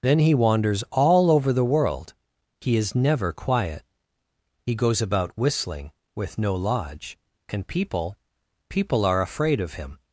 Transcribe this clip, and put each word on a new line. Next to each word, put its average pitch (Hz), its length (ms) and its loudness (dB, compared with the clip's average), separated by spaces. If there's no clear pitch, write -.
Then 139 180 4
he 160 140 6
wanders 110 580 2
all 175 380 4
over 139 240 4
the 123 120 2
world. 120 480 -2
He 120 160 0
is 107 200 -2
never 123 360 2
quiet. 98 520 -2
He 120 120 -2
goes 117 260 0
about 95 360 -2
whistling, 82 540 -4
with - 220 -6
no 104 180 0
lodge, 92 640 -6
and 101 160 -6
people 101 500 -4
people 104 340 0
are 92 180 2
afraid 147 380 -2
of 87 160 -6
him. 71 260 -12